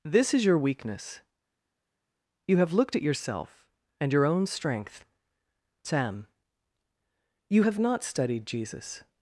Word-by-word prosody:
This 225 - +3
is 265 -5 +4
your 185 -4 +6
weakness: 130 - -4 1.3
you 190 - +5
have 180 -2 +3
looked 245 +7 +2
at - - 0
yourself 145 -3 -4 0.3
and 145 -2 -1
your 140 0 +5
own 180 +6 +2
strength; 125 - -5 0.8
sam 115 - -3 1.2
you 210 +1 +6
have 215 0 +1
not 240 +1 +1
studied 120 -6 -3
Jesus 115 -2 -8
150 Hz, 125 wpm, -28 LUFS, 125-200 Hz, 1.3 s, your